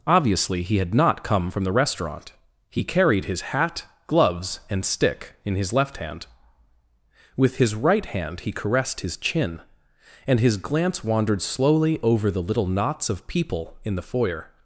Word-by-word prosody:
Obviously, 100 - +3
he 100 +4 0
had 95 -3 -2
not - - +4
come 90 -3 0
from 100 +1 -3
the 95 - -1
restaurant. - - -1 0.4
He - - -2
carried 165 - +3
his 95 -3 -3
hat, - - -2 0.2
gloves, 90 +2 +2
and 95 -3 -2
stick - - 0
in 100 -2 -2
his 95 +1 -2
left 140 +1 +1
hand. - - -9 1.1
With 130 -1 +3
his 115 -5 +3
right 195 - +3
hand 85 -2 -6
he 105 - -4
caressed 125 +6 -1
his 90 -3 -5
chin, 85 -1 -1 0.7
and 130 -3 +4
his 115 -2 +4
glance 160 - -1
wandered 110 -3 +1
slowly 155 - +2
over 115 -3 +2
the 95 -2 -3
little 110 +2 -1
knots 105 +13 -1
of 95 -4 -5
people 85 - -4
in 105 -3 -3
the 90 - -5
foyer. 125 +5 -3
110 Hz, 170 wpm, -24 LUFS, 95-130 Hz, 1.1 s, not